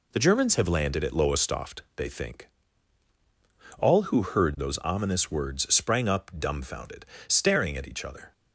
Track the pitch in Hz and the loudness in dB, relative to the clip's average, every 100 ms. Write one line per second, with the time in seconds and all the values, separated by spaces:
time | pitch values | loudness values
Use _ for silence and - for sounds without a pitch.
0 | _ - 139 226 254 - 90 85 73 76 | _ 2 4 4 4 2 2 2 2 0
1 | 73 80 71 71 - 69 73 - _ - | 0 2 2 2 0 -4 -6 -14 _ -8
2 | 73 - 62 - - _ _ _ _ _ | -8 -6 -10 -10 -20 _ _ _ _ _
3 | _ _ _ _ _ _ - - 117 185 | _ _ _ _ _ _ -20 0 4 4
4 | 196 127 95 104 82 71 69 71 80 98 | 4 0 2 2 2 0 -4 -4 -4 -2
5 | 101 90 - 78 69 67 - - - 117 | -2 -2 -2 -4 -4 -6 -2 0 2 0
6 | 113 95 - 85 73 73 65 57 - - | 2 0 -2 -6 -4 -4 -8 -12 -12 -16
7 | - - - - 196 185 90 69 - 62 | -18 -20 -2 2 2 2 0 -6 -8 -10
8 | - 65 - _ _ | -10 -14 -20 _ _